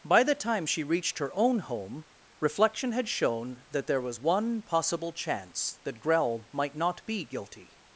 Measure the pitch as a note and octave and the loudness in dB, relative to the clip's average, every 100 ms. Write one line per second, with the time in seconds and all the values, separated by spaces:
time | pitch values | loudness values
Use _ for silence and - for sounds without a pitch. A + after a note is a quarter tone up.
0 | D3+ F#3+ B3+ C#4+ A3+ G#3+ D#3 - D3 F3 | 6 6 6 0 0 0 0 -2 0 0
1 | - - C#3 - B3 A#3+ C#3+ A#2 F#2+ C#3 | 0 -2 -2 2 2 2 -2 -6 -4 -10
2 | - - - - D3+ - G#3+ - B3+ A#3 | -12 -20 -20 -2 -2 4 2 2 -2 -2
3 | A3 - C#3+ A#2 B2 B2 - C#3+ C3+ C3+ | -2 0 2 0 -4 -10 -6 -4 0 0
4 | B2 A2 C#3+ F#3+ A3+ A#3 - E3 D#3+ E3 | 0 -2 0 2 0 -4 0 0 2 -4
5 | E3+ - - A2+ F2+ - - - C#3+ A#2 | -4 -6 -4 -4 -4 -6 -6 -6 -10 -4
6 | D3 D#3+ C3 A2+ G#2+ C#3 C#3+ D3+ E3+ F3 | 2 2 2 -2 -6 -4 -4 0 -2 -2
7 | - A3 C3+ B2+ G2+ G#2+ F2+ - - | -6 -6 -4 -8 -8 -16 -20 -20 -20